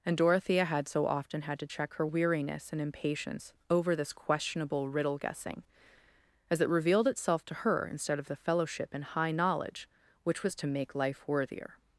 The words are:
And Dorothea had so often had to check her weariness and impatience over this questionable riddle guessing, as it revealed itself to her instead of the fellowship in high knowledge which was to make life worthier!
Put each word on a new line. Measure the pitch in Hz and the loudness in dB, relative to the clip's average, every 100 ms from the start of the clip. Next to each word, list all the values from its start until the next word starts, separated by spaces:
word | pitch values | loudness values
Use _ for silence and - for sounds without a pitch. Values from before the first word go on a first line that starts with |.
And | - 165 | 0 4
Dorothea | 165 185 - 180 | 6 4 4 2
had | 175 147 143 | 4 0 0
so | 151 | 0
often | 147 143 - 156 | 2 0 -2 -8
had | 147 147 | -6 -6
to | |
check | 147 - 147 | -6 -6 -6
her | - | -2
weariness | 156 165 170 165 143 151 - | 0 2 2 2 -2 -6 -6
and | 156 | -6
impatience | 147 - 147 147 - - - _ _ | -6 -2 -2 -2 -6 -10 -12 _ _
over | 175 175 156 | 2 2 0
this | 147 | -2
questionable | - - 151 - 165 147 143 135 | -6 0 0 0 -4 -2 -2 0
riddle | 147 147 143 | 0 0 -2
guessing, | - - - - - _ - - _ _ _ _ _ | -6 -6 -10 -10 -14 _ -20 -20 _ _ _ _ _
as | 165 | 2
it | 160 | 4
revealed | 170 165 196 233 | 4 4 4 4
itself | 247 - 165 | 2 0 0
to | - | -2
her | - 226 170 - | -2 0 0 -2
instead | 151 - 147 | -6 -2 -4
of | 143 | -4
the | |
fellowship | 143 - 170 165 - - | -4 0 2 0 -4 -6
in | 139 | -6
high | 143 165 160 | -4 0 0
knowledge | 160 185 151 - - - _ _ _ | 2 2 2 -4 -10 -18 _ _ _
which | 170 165 | -2 0
was | 196 | -2
to | - 147 | -2 -2
make | 139 135 | -2 -2
life | 139 135 139 - | 0 0 -2 -2
worthier! | 143 135 - - - _ | 0 0 -6 -12 -16 _